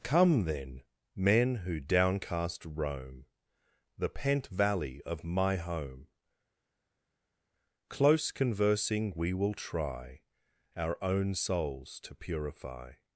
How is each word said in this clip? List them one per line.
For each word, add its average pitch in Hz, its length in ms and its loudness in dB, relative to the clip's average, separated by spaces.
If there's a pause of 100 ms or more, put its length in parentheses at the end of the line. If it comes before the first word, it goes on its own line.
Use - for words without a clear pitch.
Come 160 420 6
then, 65 380 -4 (320)
Men, 110 480 4
who 85 160 -2
downcast 90 840 0
roam 69 600 -6 (720)
The 90 120 -2
pent 139 380 -2
valley 90 580 0
of 80 180 -6
my 92 340 2
home; 76 500 -6 (1800)
Close 151 420 4
conversing 107 840 0
we 85 180 0
will 101 200 0
try 67 680 -6 (540)
Our 82 280 -2
own 98 300 0
souls 73 680 -4
to - 140 -16
purify. 67 800 -8 (220)